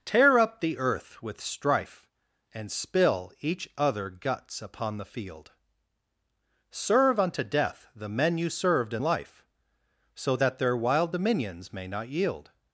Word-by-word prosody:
Tear 255 Hz, +3 st, +8 dB
up 225 Hz, 0 st, +2 dB
the 165 Hz, -1 st, -1 dB
earth 130 Hz, -1 st, -3 dB
with -, -, -9 dB
strife -, -, -2 dB, 0.4 s
And 110 Hz, -2 st, -9 dB
spill 95 Hz, -, +1 dB
each 165 Hz, +5 st, -3 dB
other 110 Hz, -9 st, 0 dB
guts 90 Hz, -1 st, -5 dB
upon 110 Hz, -2 st, -6 dB
the 100 Hz, -, -8 dB
field; 95 Hz, -10 st, -12 dB, 1.2 s
Serve 255 Hz, +2 st, +4 dB
unto 185 Hz, -4 st, +1 dB
death 150 Hz, 0 st, -2 dB
the 105 Hz, -1 st, -9 dB
men 155 Hz, +10 st, +1 dB
you 170 Hz, 0 st, -1 dB
served 165 Hz, -, +1 dB
in -, -, -3 dB
life -, -, -2 dB, 0.7 s
So 130 Hz, -, -1 dB
that 130 Hz, -1 st, +1 dB
their 125 Hz, -1 st, +2 dB
wild 145 Hz, +9 st, +1 dB
dominions 130 Hz, -, -2 dB
may 95 Hz, -2 st, -9 dB
not 105 Hz, +5 st, -7 dB
yield. 145 Hz, -, -3 dB
130 Hz, 145 wpm, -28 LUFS, -, 1.2 s, Tear